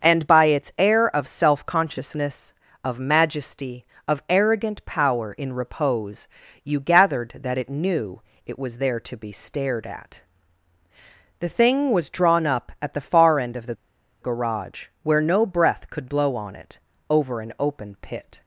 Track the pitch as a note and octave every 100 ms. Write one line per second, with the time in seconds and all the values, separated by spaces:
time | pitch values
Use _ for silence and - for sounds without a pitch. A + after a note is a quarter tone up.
0 | E3 E3 D3+ D#3+ D#3 C#3+ - - G3+ A3
1 | A#3 D3 C3 - D#3+ D3 - E3 D#3+ -
2 | C3 D3+ C#3+ - - _ _ _ C3+ A#2+
3 | C3 D#3 D#3+ D3+ - - C3 B2 _ _
4 | - D3 - F#3 G#3+ A3 G#3+ G#3+ - -
5 | C#3+ A#2+ A2 - C3+ B2+ A#2+ - D3 A#2
6 | G#2 G#2 - - - _ C#3+ D3 C#3 E3+
7 | F#3+ C3+ A#2+ - B2+ B2+ B2+ C#3 F#3 E3+
8 | G#2 F#2 _ _ - - C3 A#2 C3+ A#2
9 | - A2 G#2+ G2+ - C#3+ C3+ A#2+ G#2+ F2+
10 | - - _ _ _ _ _ _ _ _
11 | - _ _ _ E3+ - A#3+ C4+ C#4+ G3
12 | D#3 - F3 E3+ D#3 B2 - - D#3 D#3
13 | - E3+ E3 D3+ B2 A#2+ A#2+ A#2 _ _
14 | _ _ B2+ A#2+ A#2 A2 F#2+ - - _
15 | D3+ D3+ D#3 F#3+ A3 F3 D#3+ A#2 - -
16 | B2+ C#3+ C#3+ A#2+ G#2 F#2+ - - _ _
17 | _ D#3 C3+ A#2 A2 - C#3+ - G#2 G2
18 | - A2 - -